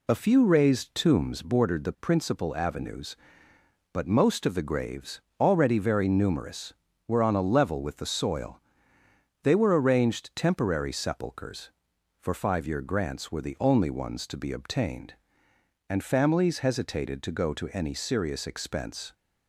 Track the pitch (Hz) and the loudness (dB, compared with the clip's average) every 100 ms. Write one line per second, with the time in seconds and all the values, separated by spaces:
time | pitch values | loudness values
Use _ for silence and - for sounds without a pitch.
0 | - 117 - 262 226 160 143 127 - - | 0 0 4 6 6 6 6 4 -2 0
1 | 175 110 65 62 82 123 110 82 76 - | 4 4 2 -6 0 2 2 0 -4 -6
2 | - 170 - - 82 69 85 73 - 60 | 0 0 0 -4 -4 -2 -4 -4 -8 -10
3 | - - - - _ _ _ _ _ 92 | -14 -16 -20 -20 _ _ _ _ _ -6
4 | 76 113 226 - 131 90 71 73 60 67 | 2 4 4 2 -2 -2 -2 -4 -4 -8
5 | - - _ _ 160 185 135 117 104 104 | -12 -18 _ _ 2 4 4 2 2 2
6 | 95 95 101 76 57 - - _ _ _ | 4 4 2 0 -6 -12 -16 _ _ _
7 | - 117 110 101 92 131 117 73 71 - | -4 0 2 2 2 2 2 -2 -6 -6
8 | - - 113 76 57 - _ _ _ _ | -8 -4 -2 -4 -6 -14 _ _ _ _
9 | _ _ _ _ 139 180 220 170 131 127 | _ _ _ _ 2 4 4 4 4 4
10 | 120 104 - - 165 180 110 80 71 67 | 4 0 -10 -2 -2 0 0 0 -2 -4
11 | - - 60 - - - - _ _ _ | -6 -6 -10 -10 -14 -14 -20 _ _ _
12 | _ _ - 87 104 90 73 73 65 101 | _ _ -6 -2 0 -2 -2 -6 -2 -2
13 | 85 67 - 80 69 67 135 131 78 65 | -2 -6 -8 -6 -6 -2 2 4 2 -2
14 | 60 60 - 71 71 64 - 143 98 62 | -6 -8 -10 -8 -8 -8 -6 -4 -4 -6
15 | - - _ _ _ _ _ _ _ 98 | -14 -20 _ _ _ _ _ _ _ -4
16 | - 131 147 165 180 147 131 123 101 80 | 0 2 4 4 2 0 -2 -2 -4 -6
17 | 67 69 92 82 82 73 82 98 76 71 | -6 -6 -6 -2 -2 -2 -6 -4 -4 -4
18 | - 120 80 67 - - - 78 58 - | -4 -2 -2 -4 -8 -10 -8 -6 -8 -12
19 | - _ _ _ | -16 _ _ _